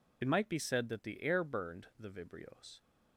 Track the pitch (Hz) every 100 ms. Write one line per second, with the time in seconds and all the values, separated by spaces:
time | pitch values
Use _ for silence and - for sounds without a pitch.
0 | _ _ 127 175 214 156 - 127 120 113
1 | 117 - 139 180 160 120 85 87 - -
2 | 107 95 85 85 - - - - _ _
3 | _